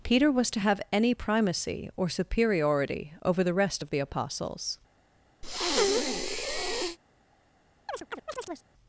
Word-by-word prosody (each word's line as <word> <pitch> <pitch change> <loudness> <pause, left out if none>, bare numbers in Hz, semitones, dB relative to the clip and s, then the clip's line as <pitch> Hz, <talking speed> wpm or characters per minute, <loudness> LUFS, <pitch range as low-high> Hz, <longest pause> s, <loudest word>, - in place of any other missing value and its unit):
Peter 260 +5 +6
was 250 -4 +3
to 225 - -1
have 205 -1 +2
any 235 +4 +5
primacy 215 -6 0
or 185 -1 0
superiority 160 - +1
over 185 +1 +3
the 180 -1 +1
rest 195 -5 +1
of 150 - -9
the 145 - 0
apostles? 140 - -4
195 Hz, 95 wpm, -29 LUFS, 160-225 Hz, -, Peter